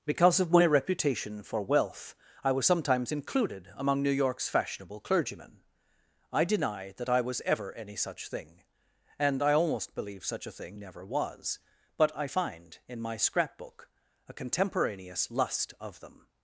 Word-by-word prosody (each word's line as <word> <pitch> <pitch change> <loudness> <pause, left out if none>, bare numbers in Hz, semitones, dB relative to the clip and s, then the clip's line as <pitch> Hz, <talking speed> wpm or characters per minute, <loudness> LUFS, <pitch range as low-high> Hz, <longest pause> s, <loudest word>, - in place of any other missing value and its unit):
Because 175 +4 +5
of 185 -3 +2
my 175 0 +8
reputation 140 - +1
for 105 +5 -3
wealth 100 - 0 0.3
I 135 - +3
was 135 0 +1
sometimes 140 -8 +3
included 145 - -2
among 140 +1 +1
New 140 0 +2
York's 135 -2 +1
fashionable 105 +1 -2
clergymen. - - -2 0.7
I - - +3
deny 105 - -1
that 125 +3 -6
I 125 0 +5
was 125 0 -2
ever - - -1
any 105 -2 -11
such - - -3
thing, 85 +5 -9 0.6
and 145 -1 +2
I 145 - +5
almost 155 +2 +1
believe 100 -2 -7
such - - -4
a - - -9
thing 100 +5 -11
never 95 -3 -13
was, 95 - -3 0.4
but 155 0 +4
I 150 0 -3
find, 105 - -4
in 120 -2 -8
my 115 0 -4
scrapbook, 110 - -1 0.4
a - - -13
contemporaneous 125 - -1
lust - - 0
of - - -11
them. - - -19
130 Hz, 160 wpm, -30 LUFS, 105-150 Hz, 0.7 s, my